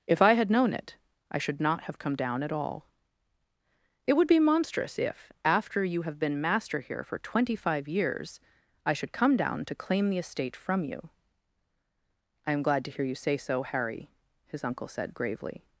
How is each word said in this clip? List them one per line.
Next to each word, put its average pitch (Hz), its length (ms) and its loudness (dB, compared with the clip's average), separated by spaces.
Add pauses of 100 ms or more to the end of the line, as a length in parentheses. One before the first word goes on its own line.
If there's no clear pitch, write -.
If 170 140 4
I 208 120 10
had 226 180 2
known 226 220 4
it, - 240 -10 (320)
I - 80 -4
should 147 240 -4
not 156 220 0
have - 160 -8
come 143 160 -4
down 131 280 -2
at 151 80 -6
all. - 340 -6 (1200)
It 269 60 4
would 311 140 6
be 330 120 8
monstrous 311 580 2
if, - 340 -4 (140)
after 196 400 2
you 170 160 -2
have 156 180 -6
been 147 220 0
master 170 380 0
here - 240 -8
for - 160 -6
twenty 240 360 0
five 151 320 -2
years, 160 520 -4 (440)
I 156 100 0
should - 180 -4
come 262 260 4
down 147 280 -2
to - 100 -8
claim 202 340 0
the 190 80 0
estate 139 380 -4
from 185 280 -2
you." - 280 -8 (1400)
"I 151 40 0
am 147 120 0
glad 139 220 2
to 143 60 -8
hear 139 140 -2
you 131 100 -2
say 143 220 -2
so, 131 240 -2
Harry," 123 480 -6 (380)
his - 160 -8
uncle 123 240 -4
said, - 260 -8
gravely. - 500 -6 (160)